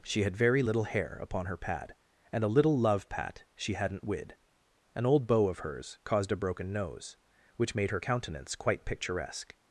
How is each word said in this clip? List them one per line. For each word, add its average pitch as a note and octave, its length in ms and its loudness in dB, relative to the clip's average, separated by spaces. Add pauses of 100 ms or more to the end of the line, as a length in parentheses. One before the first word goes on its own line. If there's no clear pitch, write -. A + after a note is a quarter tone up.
She G#2+ 200 0
had G2 120 0
very A#2+ 280 4
little A2 220 2
hair - 380 -2
upon F#2 240 -4
her F#2 120 -4
pad, - 360 -6 (380)
and A2 120 0
a G#2+ 40 2
little D3 300 6
love G#2+ 320 2
pat - 340 -8 (120)
she - 180 -6
hadn't F#2+ 300 -4
wid - 320 -6 (600)
an A#2+ 100 0
old C3+ 220 4
beau A2 200 6
of F2+ 120 -4
hers C2+ 440 -8
caused G#2 280 0
a G2+ 40 2
broken F#2 360 -4
nose, F#2 440 -6 (400)
which A#2 200 0
made G2+ 140 2
her F#2+ 100 -2
countenance F2+ 580 -4
quite - 300 0
picturesque. - 720 -6 (160)